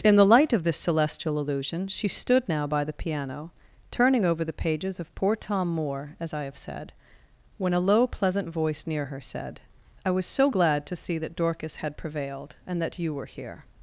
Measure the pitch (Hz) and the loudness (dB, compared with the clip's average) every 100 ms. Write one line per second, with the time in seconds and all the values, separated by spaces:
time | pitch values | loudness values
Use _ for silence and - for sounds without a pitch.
0 | 214 208 196 240 311 208 165 160 - 156 | 8 8 8 8 6 2 2 0 0 2
1 | 151 - 160 151 143 139 135 165 190 - | 0 0 -2 -2 0 -2 -2 -4 -6 -4
2 | 202 - - 254 254 151 147 147 151 - | -4 -4 2 2 2 -2 0 0 -2 -4
3 | 170 151 135 139 160 _ - - - - | -4 -4 -4 -8 -10 _ -20 -20 -12 2
4 | 254 262 180 160 160 - 165 156 190 185 | 4 4 4 2 -2 -2 -2 -2 -4 -6
5 | 165 - 196 220 - 202 175 165 151 139 | -10 -2 0 0 -2 -2 0 0 -2 -4
6 | 147 - 165 151 139 139 - 143 151 - | -8 -10 -6 -6 -6 -8 -10 -10 -10 -16
7 | - - _ _ _ - 185 180 180 214 | -20 -20 _ _ _ -4 0 2 4 4
8 | 247 - 190 185 185 160 156 151 - 151 | 2 0 0 0 -4 -2 -2 -2 -4 -4
9 | 135 139 - 147 135 - - - - - | -4 -8 -8 -8 -8 -12 -20 -20 -20 -6
10 | 190 185 185 - 277 208 170 147 - 175 | -2 0 0 2 2 4 4 2 -2 -8
11 | - 165 151 165 165 165 160 - 156 143 | -4 -4 -4 -2 -2 -2 -8 -6 -8 -6
12 | 156 151 139 135 143 - - 175 165 - | -8 -6 -6 -8 -12 -16 -6 -2 -2 -2
13 | 165 143 113 - 120 120 - - | -4 -4 -8 -10 -12 -12 -18 -20